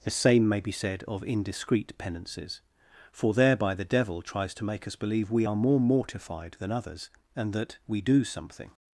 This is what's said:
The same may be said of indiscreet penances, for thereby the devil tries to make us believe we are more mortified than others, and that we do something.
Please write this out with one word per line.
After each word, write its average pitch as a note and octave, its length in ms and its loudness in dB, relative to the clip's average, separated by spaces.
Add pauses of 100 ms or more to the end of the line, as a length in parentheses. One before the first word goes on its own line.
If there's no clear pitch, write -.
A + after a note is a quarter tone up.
The G#2+ 80 -2
same A#2+ 380 6
may G#2 100 0
be G2+ 120 -6
said F#2+ 360 -6
of G2 160 -8
indiscreet G#2 720 -2
penances, - 640 -10 (500)
for A2 220 2
thereby G#2+ 420 4
the F#2+ 100 -6
devil G2+ 360 0
tries F#2+ 340 -6
to G#2+ 100 -6
make G#2 220 -4
us G#2 80 -10
believe G#2+ 340 -2
we A2+ 160 2
are G#2 140 0
more C3 220 4
mortified A2+ 800 0
than F#2+ 120 -4
others, E2+ 380 -8 (260)
and G#2+ 180 -4
that - 240 -4 (100)
we G#2+ 140 -2
do C3 220 4
something. - 480 -10 (260)